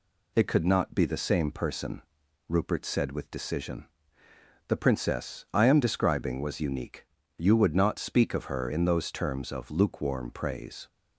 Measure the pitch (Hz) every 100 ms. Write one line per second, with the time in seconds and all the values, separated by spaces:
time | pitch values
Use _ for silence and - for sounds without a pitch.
0 | _ _ _ - 107 104 85 95 - -
1 | 82 80 - 98 76 - 80 - 64 50
2 | _ _ _ _ - 85 - 82 - -
3 | 73 71 - 73 - 76 - 58 - _
4 | _ _ _ - _ _ _ 107 - 104
5 | - 64 - - - 101 117 147 123 -
6 | 95 73 65 65 73 - 73 67 60 -
7 | _ _ _ - 87 110 95 82 101 -
8 | - 123 110 78 - 67 64 78 87 85
9 | - - 80 67 67 67 60 80 101 -
10 | 71 65 60 - 76 60 57 - - _
11 | _